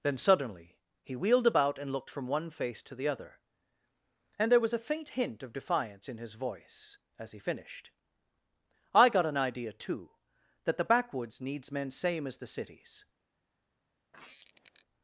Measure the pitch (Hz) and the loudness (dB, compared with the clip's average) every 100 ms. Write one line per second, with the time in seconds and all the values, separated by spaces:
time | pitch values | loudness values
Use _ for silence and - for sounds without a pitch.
0 | 147 135 - 175 127 90 85 _ _ _ | 0 2 6 6 4 -8 -18 _ _ _
1 | - 127 190 254 233 165 143 139 139 135 | -8 -2 4 6 6 6 4 0 -4 -4
2 | - 143 127 147 165 - 127 110 - 120 | -4 -6 -2 -2 -2 -4 -4 -4 -12 -4
3 | 143 135 80 - _ _ _ _ _ _ | -2 -2 -8 -16 _ _ _ _ _ _
4 | _ _ _ - 226 240 226 233 - 311 | _ _ _ -2 4 6 6 -2 -2 -4
5 | 311 247 196 107 123 127 - 165 117 101 | -4 -2 -2 -4 -10 -10 0 0 0 -6
6 | - 113 117 110 127 92 - - - - | -10 -8 -10 -4 -4 -6 -12 -12 -12 -14
7 | _ - 113 107 - 131 - - - _ | _ -12 -10 -6 -6 -6 -8 -16 -18 _
8 | _ _ _ _ _ _ _ _ _ 196 | _ _ _ _ _ _ _ _ _ 6
9 | 240 196 160 143 131 123 117 101 - 131 | 8 6 2 0 -2 -2 -8 -6 -6 -6
10 | 85 _ _ _ _ _ - 160 170 240 | -8 _ _ _ _ _ -4 -2 2 2
11 | 240 135 117 - 131 143 - 143 139 - | 2 -6 -6 -6 -6 -6 -4 -4 -2 0
12 | 180 170 139 - 123 - 98 85 - - | 0 0 -4 -6 -4 -4 -4 -12 -12 -14
13 | - _ _ _ _ _ _ _ _ _ | -14 _ _ _ _ _ _ _ _ _
14 | _ - - - - - - - _ _ | _ -20 -18 -18 -20 -20 -20 -20 _ _